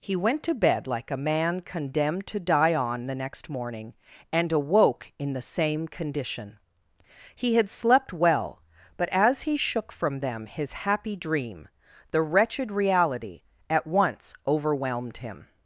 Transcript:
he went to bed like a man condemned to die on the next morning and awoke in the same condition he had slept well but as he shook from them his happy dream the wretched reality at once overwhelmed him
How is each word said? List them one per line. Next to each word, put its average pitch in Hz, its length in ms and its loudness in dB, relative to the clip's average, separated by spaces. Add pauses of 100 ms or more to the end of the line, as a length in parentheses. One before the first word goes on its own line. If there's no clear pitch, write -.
he 196 140 -4
went 220 280 0
to 330 120 -2
bed 143 320 2
like 123 240 -4
a 139 60 -2
man 160 440 0
condemned 151 640 -2
to 208 120 -6
die 165 340 4
on 123 320 -2
the 135 80 -4
next 131 360 -6
morning 120 440 -6 (400)
and 165 180 0
awoke 156 680 4
in 143 140 -2
the 131 100 -4
same 156 440 0
condition 135 720 -6 (760)
he 240 180 0
had 220 160 4
slept 247 420 2
well 151 520 2 (340)
but 175 120 0
as 226 340 4
he 302 140 0
shook - 340 -2
from 139 280 -4
them 117 280 -4
his 143 260 -6
happy 208 420 -4
dream 139 520 -4 (420)
the 160 140 2
wretched 208 480 2
reality 175 720 0 (260)
at 160 160 2
once 165 480 0 (140)
overwhelmed 135 680 -2
him 107 300 -12 (180)